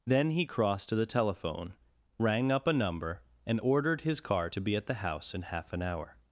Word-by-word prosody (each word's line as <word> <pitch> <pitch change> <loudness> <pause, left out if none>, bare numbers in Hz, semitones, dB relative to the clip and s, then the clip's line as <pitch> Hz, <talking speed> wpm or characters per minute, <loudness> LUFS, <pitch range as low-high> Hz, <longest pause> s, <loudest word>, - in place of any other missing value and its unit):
Then 135 +5 +4
he 175 +2 +2
crossed 100 -8 0
to 110 - 0
the 110 0 +3
telephone, 95 -6 -1 0.4
rang 115 +4 +3
up 135 0 +2
a 165 - +5
number, 85 - -1 0.2
and 115 -1 +1
ordered 145 +6 +3
his 160 -3 0
car 85 -4 0
to 100 - -4
be 105 +1 +1
at 105 0 -3
the 115 - -3
house 80 -5 -3
in 90 - -5
half 85 -2 -7
an 90 - -3
hour. 85 -8 -5
105 Hz, 220 wpm, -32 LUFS, 90-130 Hz, 0.4 s, a